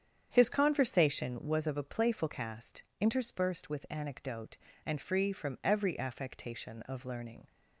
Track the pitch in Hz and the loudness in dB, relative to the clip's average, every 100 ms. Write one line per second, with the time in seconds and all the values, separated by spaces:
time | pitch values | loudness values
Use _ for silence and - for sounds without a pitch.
0 | _ _ _ - 240 - 294 294 254 - | _ _ _ 6 6 6 4 4 4 6
1 | 151 - 131 120 147 156 151 143 135 - | 6 4 -2 -4 0 0 2 -2 -4 0
2 | 233 226 156 - 113 110 - - _ _ | 0 2 -2 -2 -6 -6 -10 -12 _ _
3 | 220 262 240 - 185 175 - 147 - 156 | 0 2 -2 -2 -2 -2 -4 -6 -4 -6
4 | 147 135 135 113 113 - - - - 151 | -6 -6 -6 -6 -8 -14 -20 -10 -4 -4
5 | - 190 196 190 143 127 - 208 202 - | -2 0 0 -2 -6 -2 0 2 0 -2
6 | 127 - 135 - 120 117 - 113 - 131 | -6 -6 -8 -8 -10 -8 -10 -10 -8 -8
7 | 127 120 117 - - _ _ _ | -6 -6 -8 -12 -20 _ _ _